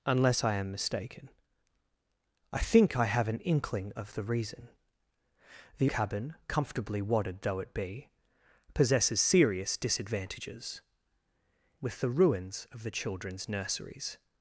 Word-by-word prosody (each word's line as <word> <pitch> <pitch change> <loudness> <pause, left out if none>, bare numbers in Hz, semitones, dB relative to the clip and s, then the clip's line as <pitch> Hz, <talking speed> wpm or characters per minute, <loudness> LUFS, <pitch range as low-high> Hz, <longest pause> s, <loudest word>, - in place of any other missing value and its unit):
Unless 130 -2 +4
I 110 -2 +2
am 100 -1 -4
mistaken, 100 - -4 1.2
I - - -3
think 215 - +6
I 120 - +4
have 115 +1 +1
an 110 +1 -2
inkling 115 - -1
of 105 -2 -10
the 110 - -4
reason. 120 +2 -4 1.1
The 135 +1 +3
cabin, 110 +5 -2
comfortably 110 -8 -3
wadded 100 -3 -1
though 95 -2 -2
it 95 - -8
be, - - -7 0.7
possesses - - +5
serious 100 - +5
disadvantages: 100 -3 -4 1.0
with - - -6
the 130 - 0
ruins 120 - +2
of 120 -2 -14
the 115 - -6
children's 95 0 -5
nurseries. 100 -3 -4
110 Hz, 125 wpm, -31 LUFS, 100-125 Hz, 1.2 s, think